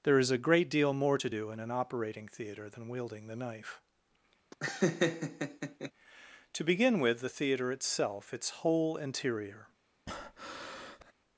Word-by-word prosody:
"There 140 -2 +7
is 130 0 +4
a 130 - +3
great 170 +6 +6
deal 145 -2 +4
more 140 0 +3
to 125 - -1
do 110 -2 -4
in 110 0 -10
an 115 +1 -7
operating 115 -4 -4
theatre 105 +1 -11
than 115 +2 -14
wielding 120 -3 -8
the 110 0 -11
knife. 115 -3 -9 2.7
To 175 - -3
begin 205 +6 +5
with, 115 -1 +4
the 130 0 -4
theatre 130 -3 0
itself 100 -6 -1
its - - -4
whole 160 -1 +3
interior 110 -7 -4
125 Hz, 130 wpm, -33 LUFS, 110-140 Hz, 2.7 s, There